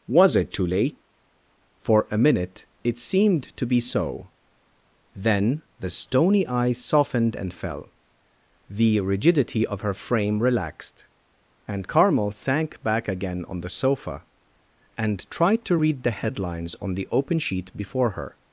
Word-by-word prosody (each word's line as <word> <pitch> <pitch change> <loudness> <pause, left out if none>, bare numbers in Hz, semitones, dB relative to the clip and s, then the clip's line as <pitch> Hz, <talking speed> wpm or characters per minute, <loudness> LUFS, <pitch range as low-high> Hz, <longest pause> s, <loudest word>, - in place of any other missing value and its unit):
Was 180 +9 +6
it - - +1
too 95 - -1
late? 90 +2 0 0.8
For 110 -1 +3
a 105 - -1
minute 95 -8 +2 0.2
it 120 0 -1
seemed 190 - +2
to - - -2
be 125 0 +2
so; 120 +1 -2 0.8
then 110 +7 +1 0.2
the 95 - -5
stony 180 - +3
eyes 125 0 0
softened 120 -7 +2
and 90 -2 -6
fell, 85 - -9 0.8
the 110 +1 +2
rigidity 110 - +2
of 105 -1 -6
her 105 -2 -2
frame 105 -1 -1
relaxed, 120 -10 -1 0.6
and 100 -3 -6
Carmel 130 - +3
sank 140 +8 -1
back 110 +1 -1
again 90 -2 -4
on 90 -2 -7
the 90 +1 -8
sofa 135 +6 0 0.7
and 105 -3 -3
tried 210 +7 +2
to 180 - +3
read 155 -5 +1
the 120 - +2
headlines 90 -6 -4
on 95 -2 -4
the 95 +1 -5
open 140 +5 +1
sheet 95 - -4
before 120 +3 -1
her. - - -10
115 Hz, 145 wpm, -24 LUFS, 95-135 Hz, 0.8 s, Was